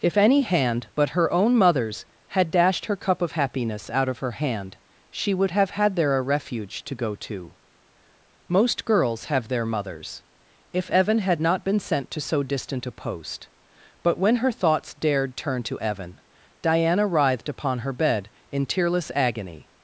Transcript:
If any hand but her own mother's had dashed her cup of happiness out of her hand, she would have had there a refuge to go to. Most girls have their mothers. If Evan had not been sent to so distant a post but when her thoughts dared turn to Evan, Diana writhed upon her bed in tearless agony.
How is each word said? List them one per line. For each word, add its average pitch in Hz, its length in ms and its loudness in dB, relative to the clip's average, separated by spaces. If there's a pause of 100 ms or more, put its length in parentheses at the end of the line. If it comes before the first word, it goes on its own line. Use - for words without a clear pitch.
If 170 160 2
any 240 240 6
hand 131 540 0
but 147 140 2
her 170 220 0
own 208 240 2
mother's 147 500 2 (220)
had 180 220 0
dashed 180 380 2
her 208 80 0
cup - 260 -2
of 170 120 -2
happiness 120 600 -2
out 131 160 0
of 127 120 -4
her 123 160 -4
hand, 107 440 -4 (340)
she - 220 -4
would 185 200 2
have 196 180 2
had 208 260 0
there 143 220 2
a 131 40 0
refuge 127 640 -4
to - 100 -8
go 113 220 -2
to. 90 380 -8 (920)
Most 202 380 2
girls 135 420 2
have 127 220 0
their 120 160 0
mothers. 98 600 -6 (500)
If 180 160 -2
Evan 190 300 4
had 180 200 0
not 170 260 0
been 202 140 0
sent 147 320 -2
to 147 100 -6
so 143 220 0
distant 131 440 -4
a 123 60 -6
post - 560 -8 (540)
but 170 160 2
when 214 180 4
her 233 160 0
thoughts 156 400 0
dared 135 420 0
turn 131 280 -2
to - 180 -6
Evan, 95 400 -6 (400)
Diana 165 460 2
writhed 143 420 2
upon 131 300 -2
her 131 140 -4
bed 123 360 0 (220)
in 139 160 -2
tearless 175 480 -2
agony. 110 560 -4 (120)